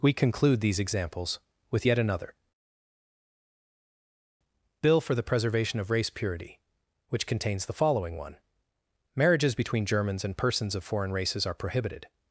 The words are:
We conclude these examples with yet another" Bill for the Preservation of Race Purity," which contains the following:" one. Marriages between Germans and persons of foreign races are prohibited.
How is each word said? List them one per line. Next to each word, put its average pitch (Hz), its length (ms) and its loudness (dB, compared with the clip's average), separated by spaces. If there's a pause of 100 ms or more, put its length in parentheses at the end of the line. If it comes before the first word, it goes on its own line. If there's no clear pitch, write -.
We 143 120 4
conclude 135 480 2
these 101 180 2
examples 90 600 -4 (300)
with - 160 0
yet 120 160 4
another" 101 360 -2 (2500)
Bill 156 200 6
for - 120 -2
the 117 120 0
Preservation 113 560 0
of 95 100 -4
Race 113 180 2
Purity," 92 520 -6 (480)
which - 180 -2
contains 107 380 -2
the - 80 -8
following:" 101 440 0 (100)
one. 71 100 -14 (800)
Marriages 147 400 4
between 110 320 0
Germans 104 360 0
and 98 140 -4
persons 113 380 -2
of 92 80 -6
foreign 98 300 -4
races 95 340 -2
are 90 80 -6
prohibited. 104 500 -4 (260)